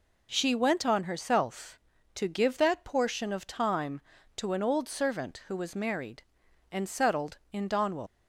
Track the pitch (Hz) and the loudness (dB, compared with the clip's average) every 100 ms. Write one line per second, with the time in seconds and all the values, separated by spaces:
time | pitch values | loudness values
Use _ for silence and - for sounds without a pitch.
0 | _ _ _ - 269 240 254 349 262 214 | _ _ _ 0 2 4 4 4 4 2
1 | 180 170 - 226 127 - - - _ _ | 2 -6 2 2 2 -4 -18 -20 _ _
2 | _ - 190 165 240 254 311 359 - 269 | _ -4 -4 2 2 4 2 2 0 0
3 | 240 - 214 196 - - 226 175 147 139 | 0 -2 -4 -4 -6 -2 0 2 -2 -6
4 | _ - _ - 202 185 214 294 254 - | _ -20 _ -8 -2 0 2 0 -2 -2
5 | 277 202 120 - - 190 175 202 220 190 | -2 -2 -6 -10 -8 -6 -4 -4 -4 -4
6 | 120 120 _ _ _ _ _ 190 196 - | -6 -12 _ _ _ _ _ -4 -4 2
7 | 262 160 147 - _ 202 202 208 208 160 | 2 2 -4 -10 _ -6 -2 0 0 -4
8 | 117 _ | -10 _